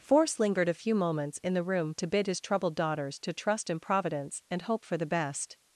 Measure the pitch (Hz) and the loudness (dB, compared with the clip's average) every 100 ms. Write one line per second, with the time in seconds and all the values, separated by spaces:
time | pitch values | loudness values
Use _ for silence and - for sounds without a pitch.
0 | - 285 320 - 214 185 175 165 220 220 | 6 6 6 2 2 4 2 0 0 2
1 | 170 156 147 - 185 185 175 185 156 160 | 2 0 -4 -4 0 0 2 0 0 -4
2 | 175 202 202 180 - 196 180 156 160 151 | 0 0 0 -4 -2 0 0 0 -2 -2
3 | 139 - - 160 - 220 - 165 - 196 | -4 -6 -8 -4 -2 -2 -2 -6 0 0
4 | 175 151 139 - _ 185 175 226 - 165 | 2 -4 -6 -10 _ -6 -2 -4 -2 -4
5 | 156 170 143 143 - - _ | 0 -2 -2 -6 -10 -12 _